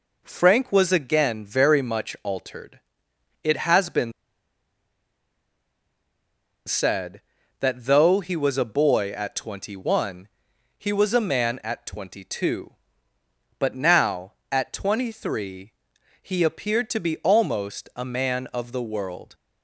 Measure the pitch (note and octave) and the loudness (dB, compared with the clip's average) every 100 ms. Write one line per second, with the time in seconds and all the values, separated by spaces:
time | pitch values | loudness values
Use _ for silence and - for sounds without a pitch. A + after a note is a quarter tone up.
0 | _ _ - - F3+ A3+ C4 G3 F3+ F3+ | _ _ -20 4 6 6 4 2 4 2
1 | B2+ D3+ C#3 A2 G2+ B2 C#3+ D3 B2+ A2 | 2 2 2 -2 -2 2 4 4 2 -4
2 | - - - F#2+ - F2+ - - _ _ | -4 -8 -6 -6 -6 -14 -14 -20 _ _
3 | _ _ _ _ D#3 D3 E3 F3 E3+ D3 | _ _ _ _ -2 -2 4 4 4 -2
4 | A#2 - _ _ _ _ _ _ _ _ | -2 -8 _ _ _ _ _ _ _ _
5 | _ _ _ _ _ _ _ _ _ _ | _ _ _ _ _ _ _ _ _ _
6 | _ _ _ _ _ _ - - C3+ G2+ | _ _ _ _ _ _ -8 -2 0 -2
7 | F2+ G2 _ _ _ _ C3 B2 A#2+ C#3 | -6 -12 _ _ _ _ -4 -2 2 6
8 | E3 G3 F3 E3+ C#3+ C3 A#2 C3+ D3+ A#2+ | 6 2 -2 -2 0 0 -2 2 2 2
9 | G2+ G2+ G#2 - A2+ G2 - G2 A#2+ F#3+ | 0 -6 -8 -8 -8 -10 -10 -8 -2 -2
10 | G#2+ F2+ G2 _ _ _ _ _ G#3 G3+ | -2 -8 -18 _ _ _ _ _ -4 0
11 | G#3 A#3 G3+ C3 A#2 B2 A2 A#2 - A2 | 2 2 0 0 0 -4 -8 -8 -8 -10
12 | F#2+ G2+ F#2+ - E3+ G#2+ F#2 _ _ _ | -10 -12 -14 -4 -2 -2 -6 _ _ _
13 | _ _ _ _ _ _ C3+ B2+ D3+ F3 | _ _ _ _ _ _ -4 0 2 4
14 | A2+ F2+ F#2 _ _ C3+ C3 - F#3+ A3 | 2 -2 -10 _ _ -4 -4 -4 -2 -2
15 | B3 - F#3 B2 G2 F#2 G2 _ _ _ | -4 -6 -4 -4 -4 -10 -16 _ _ _
16 | _ _ - F#3 D#3+ - G#3 A3 A3+ A3 | _ _ -4 2 2 0 -2 -2 0 -2
17 | E3+ D3+ E3 G#3+ F#3 A2 G2+ - - - | -2 0 4 4 4 -2 -4 -8 -14 -10
18 | B2+ B2 C3 B2+ C3 B2 A#2+ B2 A#2 G#2+ | -6 -2 -2 -2 -4 -6 -4 -6 -4 -4
19 | F#2+ F2+ G2 - _ _ | -4 -8 -14 -20 _ _